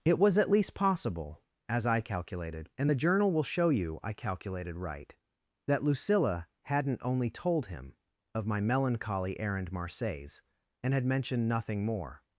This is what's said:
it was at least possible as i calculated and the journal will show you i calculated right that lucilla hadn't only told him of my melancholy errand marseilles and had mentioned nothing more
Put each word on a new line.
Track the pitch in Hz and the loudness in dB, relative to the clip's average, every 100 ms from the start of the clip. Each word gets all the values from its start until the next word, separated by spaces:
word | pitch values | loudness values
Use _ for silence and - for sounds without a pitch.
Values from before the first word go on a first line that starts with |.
it | - 160 | 4 6
was | 202 190 | 6 6
at | - | 4
least | 214 196 | 4 2
possible | - 196 180 - 85 76 76 _ _ - | 0 0 0 -2 -4 -8 -12 _ _ -2
as | 117 | 0
i | 117 117 | 2 0
calculated | - 95 87 90 82 80 80 - | 0 -6 -4 -6 -6 -8 -10 -2
and | 143 | 2
the | 135 | 2
journal | 160 196 202 | 2 4 4
will | 160 | 2
show | 143 - 170 | 0 2 2
you | 127 85 80 | 2 0 -4
i | - | -8
calculated | 104 107 92 98 92 87 85 | -6 -4 -4 -6 -6 -6 -6
right | 90 73 73 - _ _ _ _ - | -6 -6 -12 -20 _ _ _ _ -2
that | 143 | 2
lucilla | 147 143 - 208 127 85 - _ | 2 0 2 2 4 0 -6 _
hadn't | - 143 139 127 | -2 -2 0 -2
only | 127 127 120 | 0 0 0
told | - 180 170 - | -2 0 0 -2
him | 78 67 - _ _ _ | -10 -10 -18 _ _ _
of | 113 104 | -4 -2
my | 104 | 0
melancholy | 104 131 131 117 113 98 92 - | 2 2 0 -2 -2 -2 -2 -2
errand | 104 98 87 | -2 -2 -4
marseilles | 92 87 - 113 76 71 - _ _ _ _ | -4 -6 -4 -4 -6 -10 -14 _ _ _ _
and | 127 | -2
had | 135 | 0
mentioned | 127 135 127 123 113 | 0 0 0 0 2
nothing | 117 - 104 | 0 -2 -2
more | 107 110 69 65 _ | -2 -2 -6 -12 _